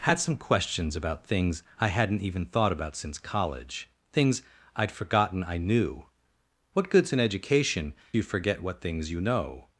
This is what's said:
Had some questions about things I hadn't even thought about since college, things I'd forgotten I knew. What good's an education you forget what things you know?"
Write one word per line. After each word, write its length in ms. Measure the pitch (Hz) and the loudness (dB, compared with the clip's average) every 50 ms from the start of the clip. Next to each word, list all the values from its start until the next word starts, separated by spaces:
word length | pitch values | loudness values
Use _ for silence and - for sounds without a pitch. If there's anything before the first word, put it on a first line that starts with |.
| - | 4
Had 140 | 170 170 - | 2 2 2
some 160 | - - 151 | 2 -2 -2
questions 600 | - - - 127 113 - - - - 85 78 73 | -4 0 2 2 2 2 -2 -4 -2 -2 -2 -2
about 320 | 85 - 82 78 - - | -4 -4 -4 -4 -6 -4
things 340 | - 110 92 90 90 80 - _ - - - | -2 0 2 2 2 0 -2 _ -18 -4 -2
I 100 | 110 104 | 0 0
hadn't 340 | 90 120 113 95 104 101 98 | 2 2 2 2 0 -2 -2
even 220 | 95 87 95 87 | -4 -4 -4 -6
thought 260 | - - 117 110 101 | -2 0 2 2 2
about 240 | 87 76 78 78 - | 0 -2 -4 -8 -8
since 240 | - - 76 76 - | -10 -10 -10 -10 -10
college, 680 | - - - 104 95 80 67 62 62 - - - - _ _ _ _ _ | -12 -6 -2 -2 -2 -2 -4 -8 -12 -12 -12 -12 -12 _ _ _ _ _
things 300 | - 156 143 135 123 - - - - - - - _ | 0 4 4 4 2 0 -4 -14 -20 -20 -20 -10 _
I'd 160 | - 107 104 | -2 -2 -2
forgotten 520 | - - 104 - - 104 104 101 92 92 90 | -2 -8 -4 2 4 4 4 4 0 -4 -4
I 140 | 85 87 | -2 -4
knew. 480 | 85 87 92 113 117 101 71 65 64 - _ _ _ _ _ _ _ _ _ _ _ _ _ _ | -2 0 2 2 2 2 0 -4 -10 -16 _ _ _ _ _ _ _ _ _ _ _ _ _ _
What 160 | 190 190 - | -2 0 4
good's 240 | - 190 - - 143 | 4 4 4 4 2
an 60 | 127 | 2
education 720 | 120 110 98 95 - - 139 143 139 - - 92 78 73 - _ - _ - | 2 2 0 -4 0 2 2 2 2 2 -2 -2 -4 -6 -8 _ -14 _ -2
you 80 | 113 | -2
forget 400 | 95 - - 98 87 101 98 85 | 0 0 -2 0 0 0 0 0
what 180 | 85 92 87 - | -4 -8 -8 -4
things 300 | - 87 82 80 78 78 | -6 -4 -4 -2 -4 -4
you 100 | 87 85 | -4 -2
know?" 460 | 92 113 123 110 73 65 65 67 - _ _ | -2 0 0 0 -2 -4 -8 -14 -16 _ _